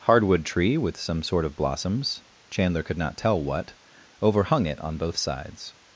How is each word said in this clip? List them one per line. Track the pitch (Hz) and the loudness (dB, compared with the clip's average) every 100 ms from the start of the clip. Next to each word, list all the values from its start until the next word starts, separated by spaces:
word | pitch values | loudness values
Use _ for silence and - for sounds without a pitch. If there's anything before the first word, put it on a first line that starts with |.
Hardwood | - 117 101 90 | 6 6 6 4
tree | 76 - 92 156 | 2 2 2 2
with | 101 - | -2 -4
some | - 82 | -4 -4
sort | - 90 | 0 0
of | 80 | 0
blossoms, | 78 69 71 90 113 139 - - _ _ | -2 -2 -2 -4 -2 -4 -8 -14 _ _
Chandler | - 92 82 | 0 0 0
could | - 80 | -4 -4
not | 76 - | -4 -2
tell | 113 95 | 0 0
what, | 71 71 - - - - - - | -2 -4 -6 -18 -20 -20 -20 0
overhung | 107 104 95 156 | 2 2 2 2
it | 82 71 | 0 -2
on | 78 78 | -6 -4
both | 82 | -4
sides. | - - 65 - - - - _ | -2 -4 -6 -10 -14 -18 -20 _